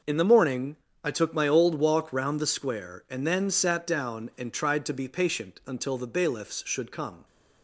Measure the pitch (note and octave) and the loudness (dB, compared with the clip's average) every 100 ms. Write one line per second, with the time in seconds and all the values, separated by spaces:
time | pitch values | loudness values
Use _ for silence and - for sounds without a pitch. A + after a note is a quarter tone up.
0 | - D3+ F#3 A#3 D#3+ B2+ C3+ D#3 _ _ | -2 0 8 8 8 0 -4 -10 _ _
1 | D3 - D#3+ D#3+ D3 D#3 F3 D#3 D#3 D#3 | -6 0 0 2 4 6 6 4 2 2
2 | D#3 C3 C3+ D3+ D3+ - C3+ A2 F2+ F2+ | 0 -4 -2 -2 -2 -2 -4 -4 -8 -14
3 | _ C3 D3 F#3 G3 F#3 F3+ E3+ E3+ D#3 | _ -4 -2 0 0 0 0 0 -2 -2
4 | B2+ A2 A2+ - A#2+ - D3+ D3 C#3+ C3 | -2 -6 -10 -10 -8 -2 0 0 -2 -6
5 | C3 - F3+ - F#2+ - - B2+ C3+ B2+ | -6 -2 -2 -2 -8 -12 -10 -6 -4 -4
6 | B2 E3 F3 A2+ G#2 - - - A#2+ - | -2 0 0 -2 -8 -10 -6 -6 -6 -8
7 | C3 E2 - _ _ _ | -8 -10 -20 _ _ _